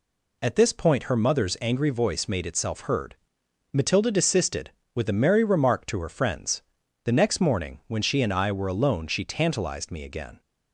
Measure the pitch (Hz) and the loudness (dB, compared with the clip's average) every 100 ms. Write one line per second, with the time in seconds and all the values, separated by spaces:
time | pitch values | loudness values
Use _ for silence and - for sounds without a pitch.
0 | _ _ _ _ 123 - 226 - 170 127 | _ _ _ _ -2 4 2 4 2 2
1 | - 120 117 147 95 - 117 127 151 117 | 2 2 2 2 0 -2 -2 0 0 2
2 | 113 76 - 92 85 - 98 80 - 104 | 0 0 -2 -4 -2 -4 -4 -6 -4 -4
3 | 67 - _ _ _ _ _ 135 135 190 | -4 -16 _ _ _ _ _ -2 2 2
4 | 233 196 - 185 - 76 65 _ _ 123 | 4 0 2 2 0 -6 -8 _ _ -4
5 | 110 104 143 214 220 185 131 110 - 101 | -2 2 4 4 4 2 4 2 -2 -6
6 | 82 - 127 73 - - _ _ _ _ | -6 -2 -2 -2 -6 -8 _ _ _ _
7 | - 123 208 - 175 101 73 65 _ 110 | 0 2 2 2 2 0 -4 -12 _ -4
8 | 104 139 113 92 101 98 98 95 139 92 | 0 0 0 0 0 -2 -2 0 0 0
9 | 80 - 95 - 165 135 80 71 - 82 | -4 -6 -6 -2 -2 0 -4 -6 -8 -10
10 | 69 78 65 57 _ _ _ | -8 -10 -10 -16 _ _ _